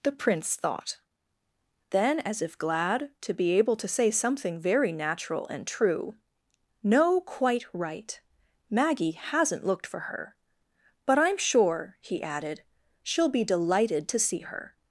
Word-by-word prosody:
The 280 - +2
Prince 230 - 0
thought; - - -4 0.9
then 240 +11 +3
as 210 -2 -4
if 165 0 -5
glad 175 - -1
to 205 - -4
be 175 -1 +1
able 220 +5 +4
to 220 -1 -7
say 220 +4 +3
something 220 -5 0
very 205 +8 +2
natural 160 - -4
and - - -9
true: - - 0 0.7
"No 315 - +5
quite 255 -10 -1
right. 175 +4 -7 0.5
Maggie 250 - +2
hasn't 300 - 0
looked 190 -1 -1
for - - -9
her. - - -9 0.7
But 270 +1 +5
I'm 350 +6 +4
sure," 205 - +2
he 180 - -6
added, 150 0 -6 0.4
"she'll 335 -1 +2
be 255 -5 +1
delighted 185 -3 +1
to 235 - 0
see 230 +2 +2
her." - - -11
215 Hz, 145 wpm, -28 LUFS, 175-270 Hz, 0.9 s, No